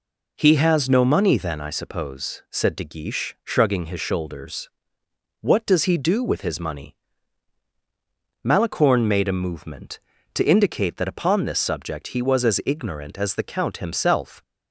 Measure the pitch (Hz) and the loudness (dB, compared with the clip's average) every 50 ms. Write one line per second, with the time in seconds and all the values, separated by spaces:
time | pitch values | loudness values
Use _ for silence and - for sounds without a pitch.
0 | _ _ _ _ _ _ _ - - 151 156 135 151 165 160 151 131 131 131 127 | _ _ _ _ _ _ _ 2 4 4 6 6 4 2 2 2 2 2 4 4
1 | 127 127 143 180 214 202 143 98 - 87 78 76 73 76 - - - - - 87 | 4 4 4 4 4 4 2 2 0 -2 -4 -4 -6 -8 -6 -8 -10 -6 -6 -6
2 | 78 71 67 67 - - - - _ _ - - - 101 80 - 90 76 - 82 | -6 -6 -8 -10 -10 -12 -12 -14 _ _ -6 0 0 0 0 -2 -8 -8 -8 -8
3 | 76 95 123 - - - - _ _ - - 135 113 101 101 90 85 80 87 82 | -8 -6 -6 -6 -8 -8 -12 _ _ -2 2 2 2 2 2 -2 -4 -6 -6 -8
4 | - - 101 85 80 76 73 69 69 67 - - - _ _ _ _ _ _ _ | -4 -2 -2 -2 -2 -6 -8 -12 -12 -10 -12 -12 -12 _ _ _ _ _ _ _
5 | _ _ _ _ _ _ _ _ - 117 175 226 _ - 190 160 - 190 175 151 | _ _ _ _ _ _ _ _ 2 2 2 2 _ 2 2 4 4 2 0 2
6 | 127 160 196 240 254 175 92 - - 90 76 - 85 80 76 71 69 - _ _ | 2 0 0 2 0 -2 -2 -2 -2 -4 -4 -2 -6 -6 -6 -8 -12 -16 _ _
7 | _ _ _ _ _ _ _ _ _ _ _ _ _ _ _ _ _ _ _ _ | _ _ _ _ _ _ _ _ _ _ _ _ _ _ _ _ _ _ _ _
8 | _ _ _ _ _ _ _ _ _ 113 143 185 226 220 - - 156 139 127 120 | _ _ _ _ _ _ _ _ _ 0 2 2 2 -2 2 4 4 6 6 4
9 | 117 104 104 101 98 98 92 92 90 90 85 82 - 78 71 67 - - - - | 4 2 2 2 2 0 0 -2 -2 -4 -6 -6 -10 -12 -12 -12 -12 -16 -16 -18
10 | _ _ _ _ _ _ _ - - - 170 214 208 185 - - 101 87 - - | _ _ _ _ _ _ _ 0 2 4 4 4 4 2 0 -2 -2 -2 -2 -2
11 | 92 95 - - - 180 - 208 143 85 - - - - 80 73 - - 78 76 | -4 -4 -4 -4 0 0 0 0 0 -2 -2 -4 -2 -2 -4 -4 -4 -8 -8 -8
12 | - - - 123 123 131 131 127 120 117 95 - - - 147 156 - 95 80 73 | -10 -6 -4 -2 0 2 2 2 2 2 0 2 -2 -2 -4 -2 -4 -6 -6 -6
13 | 71 73 - 95 101 101 - - 110 - - 185 175 117 - - 90 85 - - | -8 -10 -4 -4 -4 -2 -2 -6 -8 -4 -4 -2 -2 -2 -4 -6 -8 -6 -6 -2
14 | - 175 165 95 71 - - - _ _ _ _ _ _ | 0 0 0 0 -2 -8 -16 -20 _ _ _ _ _ _